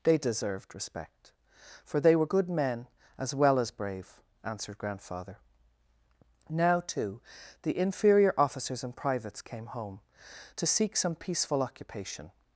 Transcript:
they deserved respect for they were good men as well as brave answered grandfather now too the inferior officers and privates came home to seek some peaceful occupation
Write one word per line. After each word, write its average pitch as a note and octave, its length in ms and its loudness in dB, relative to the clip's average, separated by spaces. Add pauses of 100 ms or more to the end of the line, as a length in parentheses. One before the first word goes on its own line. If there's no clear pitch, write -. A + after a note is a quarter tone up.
they E3 140 6
deserved G#2+ 560 -4
respect - 600 -12 (520)
for - 140 -2
they D#3+ 160 8
were D#3 100 4
good F3+ 260 0
men C3 380 -2 (300)
as C3+ 180 -6
well C#3 240 6
as A#2 120 -2
brave G2 500 -8 (220)
answered G#2+ 340 -8
grandfather F#2+ 640 -8 (1080)
now E3+ 320 2
too A2+ 400 -4 (420)
the - 140 -2
inferior G3+ 600 6
officers C3+ 460 0
and B2 120 -8
privates A#2+ 460 -4
came A2+ 260 -12
home G#2 340 -10 (540)
to - 120 -4
seek - 300 0
some E3 180 0
peaceful D3 480 -2
occupation G2 680 -10 (240)